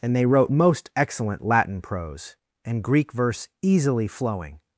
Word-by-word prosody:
And 120 +1 -1
they 125 0 +3
wrote 130 0 +4
most 160 +2 +3
excellent 115 -8 -2
Latin 105 -4 +2
prose, 85 -6 -10 0.3
and 115 -2 -5
Greek 140 +5 +1
verse 120 -1 -3
easily 140 - +2
flowing. 100 - -7
120 Hz, 150 wpm, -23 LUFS, 105-135 Hz, 0.3 s, wrote